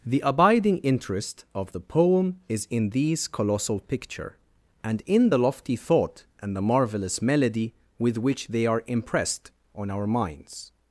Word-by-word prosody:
The 130 Hz, +4 st, +1 dB
abiding 190 Hz, -, +5 dB
interest 125 Hz, -8 st, -2 dB
of 95 Hz, 0 st, -7 dB
the 90 Hz, -3 st, -9 dB
poem 185 Hz, -, +3 dB
is 110 Hz, -1 st, -3 dB
in 115 Hz, -4 st, 0 dB
these 155 Hz, +7 st, 0 dB
colossal 105 Hz, -1 st, -1 dB
picture, -, -, -8 dB, 0.4 s
and 110 Hz, -1 st, -3 dB
in 230 Hz, +5 st, +5 dB
the 135 Hz, -, +4 dB
lofty 130 Hz, +1 st, 0 dB
thought -, -, 0 dB
and 100 Hz, -1 st, -6 dB
the 95 Hz, -, -4 dB
marvelous 105 Hz, -5 st, +1 dB
melody 115 Hz, -3 st, +1 dB, 0.2 s
with 120 Hz, -1 st, 0 dB
which 135 Hz, +3 st, -1 dB
they 115 Hz, 0 st, 0 dB
are 115 Hz, 0 st, +1 dB
impressed 120 Hz, -2 st, -2 dB, 0.2 s
on 100 Hz, -1 st, -7 dB
our 100 Hz, +1 st, -4 dB
minds. 105 Hz, -, -4 dB
115 Hz, 155 wpm, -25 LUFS, 105-140 Hz, 0.4 s, abiding